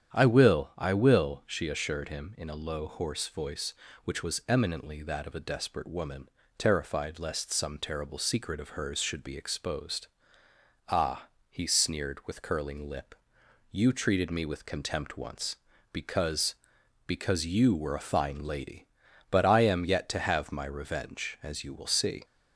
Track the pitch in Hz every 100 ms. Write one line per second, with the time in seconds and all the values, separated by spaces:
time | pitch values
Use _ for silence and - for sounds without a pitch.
0 | _ 110 131 120 123 78 69 - 90 101
1 | 131 113 71 69 - - 80 71 - 73
2 | 71 76 73 - 80 76 80 78 78 -
3 | 82 73 - - 71 73 - - - -
4 | - - 85 - - 123 101 82 - 76
5 | 76 73 78 82 - 73 - - - 87
6 | 78 67 67 _ _ - 110 92 - 78
7 | 76 80 80 - - - 78 73 - 73
8 | 73 78 - 117 - 73 73 - 69 69
9 | - - 67 67 - - 87 71 71 -
10 | - _ _ _ _ _ _ _ - 87
11 | 71 67 - _ _ - 82 - - 78
12 | 71 71 - - - 80 71 71 73 69
13 | - - _ _ _ _ _ 95 120 127
14 | - 95 82 85 78 71 - 76 - 80
15 | 76 - 65 - - - _ _ _ 82
16 | - - 82 78 - - _ _ _ _
17 | - 90 - 90 82 98 127 85 73 71
18 | - 90 71 71 73 73 - - _ _
19 | _ - _ 95 95 110 113 90 87 92
20 | - 90 - 80 73 71 69 71 73 78
21 | 60 - - - 76 73 - - 85 -
22 | 101 - - _ _